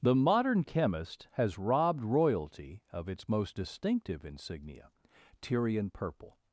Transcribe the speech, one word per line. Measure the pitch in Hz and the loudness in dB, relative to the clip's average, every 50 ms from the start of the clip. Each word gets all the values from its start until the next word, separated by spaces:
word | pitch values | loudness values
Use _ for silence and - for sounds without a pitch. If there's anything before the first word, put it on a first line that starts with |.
| - | 6
The | 120 127 | 6 6
modern | 131 135 156 202 233 254 269 247 196 147 | 6 6 6 4 4 4 2 2 0 0
chemist | - - 160 160 113 87 80 85 - - _ - _ _ | 0 0 2 2 2 0 -2 -6 -8 -12 _ -20 _ _
has | - 120 104 87 95 | 0 0 0 0 -2
robbed | 95 107 123 147 160 170 170 143 117 | 0 2 2 4 4 2 0 -2 -2
royalty | 107 120 151 165 151 113 87 76 76 - - 73 69 92 107 _ _ | 0 2 4 4 4 4 2 -2 -6 -10 -14 -14 -14 -14 -16 _ _
of | - 87 82 | -8 -8 -6
its | 95 92 - - - | -6 -8 -8 -2 0
most | 110 107 101 95 | 0 0 0 -2
distinctive | - - 92 - - - - 202 247 233 _ - 87 73 - | -4 -8 -8 -8 -8 -6 -2 0 0 0 _ -4 -8 -8 -8
insignia, | 76 71 73 - - 85 76 71 73 69 - - - _ _ _ _ _ - - _ - _ | -12 -14 -12 -10 -10 -10 -10 -10 -14 -16 -16 -20 -20 _ _ _ _ _ -20 -20 _ -20 _
Tyrian | - - 127 120 120 113 110 107 101 95 | -4 -2 0 2 2 2 2 0 -2 -4
purple. | - - - 85 - _ - - _ _ _ _ | -4 -6 -6 -6 -6 _ -20 -20 _ _ _ _